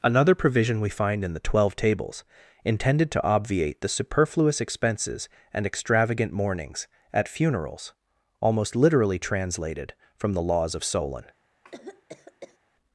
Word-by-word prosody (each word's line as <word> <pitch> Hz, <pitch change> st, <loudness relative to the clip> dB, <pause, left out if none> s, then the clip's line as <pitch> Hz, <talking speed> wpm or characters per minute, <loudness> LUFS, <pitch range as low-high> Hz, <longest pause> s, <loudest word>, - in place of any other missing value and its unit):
Another 130 Hz, +9 st, +6 dB
provision 120 Hz, -9 st, +2 dB
we 105 Hz, -, -1 dB
find 105 Hz, 0 st, -1 dB
in 90 Hz, -3 st, -4 dB
the 80 Hz, -, -8 dB
Twelve 100 Hz, 0 st, +1 dB
Tables 110 Hz, -1 st, -1 dB, 0.4 s
intended 135 Hz, +8 st, +2 dB
to -, -, 0 dB
obviate 100 Hz, -7 st, 0 dB
the -, -, -3 dB
superfluous 155 Hz, 0 st, +2 dB
expenses 115 Hz, -3 st, -2 dB, 0.2 s
and -, -, -2 dB
extravagant 115 Hz, -1 st, +1 dB
mournings 95 Hz, -7 st, -4 dB, 0.3 s
at -, -, +1 dB
funerals, 160 Hz, -5 st, -3 dB, 0.5 s
almost 110 Hz, -1 st, +1 dB
literally 120 Hz, -, +4 dB
translated 90 Hz, -6 st, -4 dB, 0.2 s
from 105 Hz, -2 st, -2 dB
the 85 Hz, -, -1 dB
laws 85 Hz, -1 st, 0 dB
of -, -, -7 dB
Solon. 65 Hz, -3 st, -3 dB
105 Hz, 125 wpm, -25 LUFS, 95-120 Hz, 0.5 s, Another